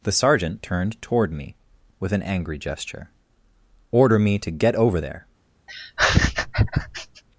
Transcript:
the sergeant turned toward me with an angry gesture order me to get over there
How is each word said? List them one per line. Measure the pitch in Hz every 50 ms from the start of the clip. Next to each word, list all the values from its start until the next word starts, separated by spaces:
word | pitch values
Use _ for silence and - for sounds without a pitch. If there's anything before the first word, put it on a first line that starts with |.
| _
the | 104
sergeant | 95 - - 135 151 110 90 80 90 - -
turned | - 90 90 92 104 113 _
toward | - - 120 120 110 82
me | 78 73 69 - - _ _ _ _ _ _ _ _ _
with | 95 92
an | 101 98 -
angry | - 98 92 82 80 78
gesture | 71 - - 71 - - - - - - - _ _ _ _ _ _ _ _ _ _ _ _ _ _ _ _
order | - 120 135 123 113
me | 107 107 104 101 98
to | - 87
get | 80 76 - 117 -
over | - 113 120 92 82
there | 76 67 - - - _ _ _ _ _ _ _ _ - - - - - _ - - - - - - - - - - - - - 107 - - - - - - - - - _ - _ _ _